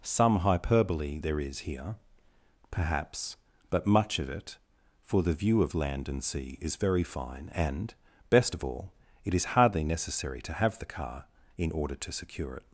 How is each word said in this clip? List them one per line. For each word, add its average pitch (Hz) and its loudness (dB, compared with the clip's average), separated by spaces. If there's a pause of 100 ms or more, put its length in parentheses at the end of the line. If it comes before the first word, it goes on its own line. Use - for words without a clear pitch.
Some 117 4
hyperbole 87 2
there 76 0
is 69 -6
here, 76 -6 (760)
perhaps, 80 -4 (340)
but 87 0
much 107 4
of 67 -4
it, - -10 (460)
for 95 2
the 87 2
view 104 2
of 78 0
land 69 -2
and 67 -4
sea 67 -8
is 78 -6
very 92 2
fine 67 -8
and, 82 -2 (360)
best 117 6
of 85 -6
all, 69 -8 (300)
it 92 -2
is 90 2
hardly 101 4
necessary 76 -4
to - -10
have 107 0
the - -10
car 65 -10 (300)
in 85 0
order 73 -2
to - -12
secure - -8
it. - -16 (100)